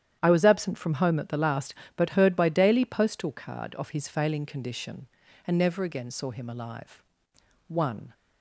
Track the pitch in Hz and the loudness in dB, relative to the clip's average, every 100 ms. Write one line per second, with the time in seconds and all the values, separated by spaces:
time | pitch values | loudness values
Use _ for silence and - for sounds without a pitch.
0 | _ _ 165 170 208 202 - - 170 139 | _ _ 4 6 6 6 0 -4 -4 2
1 | 175 160 - 147 156 139 - - - - | 2 2 -2 -2 0 0 -4 -16 -18 -2
2 | 170 202 190 180 170 160 196 233 247 - | 0 4 4 4 2 4 4 4 0 0
3 | 214 - 160 - - 120 117 - 147 151 | 0 0 -8 -8 -12 -10 -8 -8 -8 -8
4 | - - 151 151 147 139 123 120 - - | -6 -2 -2 -2 -6 -8 -8 -10 -12 -14
5 | - _ _ - - 175 175 180 180 143 | -18 _ _ -14 -2 2 2 0 -6 -6
6 | 120 - 135 107 120 120 117 113 - - | -10 -8 -8 -8 -10 -8 -10 -12 -14 -20
7 | _ _ _ _ _ _ _ 165 147 104 | _ _ _ _ _ _ _ -2 -2 -4
8 | 127 _ _ _ | -12 _ _ _